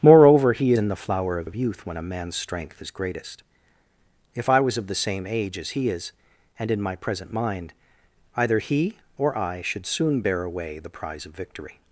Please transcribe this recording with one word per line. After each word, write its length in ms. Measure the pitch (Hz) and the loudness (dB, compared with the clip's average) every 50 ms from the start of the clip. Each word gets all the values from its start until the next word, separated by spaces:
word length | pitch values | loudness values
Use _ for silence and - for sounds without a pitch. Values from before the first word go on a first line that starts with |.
Moreover 520 | - 151 160 160 151 143 147 143 135 123 113 | 12 12 12 12 12 10 8 8 6 2 2
he 200 | - 139 127 120 113 | 2 2 2 4 4
in 100 | 104 104 | 2 0
the 80 | 98 | -2
flower 420 | - - - 98 92 95 92 87 85 | -4 -4 -4 -2 -2 -2 -2 -2 -4
of 120 | 82 | -6
of 120 | 82 87 | -6 -6
youth 300 | 113 127 117 98 - - | -4 -4 -4 -4 -6 -10
when 120 | 87 82 | -10 -8
a 40 | 80 | -8
man's 340 | 82 90 92 90 87 87 85 | -8 -8 -8 -8 -8 -8 -8
strength 440 | - - - 90 87 78 76 - - | -10 -8 -8 -8 -8 -8 -12 -14 -18
is 100 | - - | -18 -16
greatest; 500 | _ - 95 92 82 80 - - - - _ _ _ _ _ _ _ _ _ _ _ _ _ _ _ _ _ _ _ | _ -6 -6 -6 -6 -8 -14 -16 -20 -20 _ _ _ _ _ _ _ _ _ _ _ _ _ _ _ _ _ _ _
if 120 | 120 117 | -6 0
I 120 | - 131 131 | 2 4 4
was 180 | 139 127 110 | 4 2 -2
of 80 | 117 101 | -4 -6
the 80 | 92 98 | -6 -6
same 320 | - - 107 98 95 92 | -4 -4 -4 -4 -6 -6
age 320 | 92 113 113 104 98 90 | -4 -4 -4 -4 -4 -6
as 120 | 95 78 - | -10 -12 -8
he 200 | - 139 131 117 | -6 -2 -2 -2
is 220 | 90 85 - - _ _ _ _ _ _ _ _ _ - | -2 -4 -8 -14 _ _ _ _ _ _ _ _ _ -8
and 100 | 113 110 | -4 -2
in 100 | 113 101 | -2 -2
my 160 | 101 95 92 | -2 -4 -6
present 380 | 90 - - 101 87 90 - 107 | -6 -6 -6 -6 -6 -8 -8 -6
mind, 400 | 110 120 110 98 92 85 76 - _ _ _ _ _ _ _ _ _ _ _ _ | -4 -4 -4 -4 -6 -8 -12 -16 _ _ _ _ _ _ _ _ _ _ _ _
either 240 | - 120 113 113 107 | -2 0 2 0 0
he 380 | - - 143 143 165 202 - _ _ _ _ | 0 0 -2 0 0 -2 -6 _ _ _ _
or 180 | - 139 147 - | -4 -4 -2 -2
I 260 | 113 98 87 90 90 | -2 -6 -6 -6 -8
should 240 | 87 - - 101 92 | -8 -8 -8 -8 -8
soon 340 | - - - 160 156 147 127 | -8 -4 -2 -2 0 0 0
bear 220 | 95 101 92 87 87 | 0 0 -2 -2 -4
away 340 | 90 85 90 85 78 76 | -6 -6 -8 -8 -8 -10
the 120 | 80 80 82 | -12 -14 -16
prize 360 | - - - 80 78 76 - | -14 -12 -10 -10 -10 -12 -14
of 100 | 78 76 | -16 -12
victory." 460 | - 92 _ _ - 76 76 - _ _ _ | -14 -14 _ _ -16 -16 -16 -18 _ _ _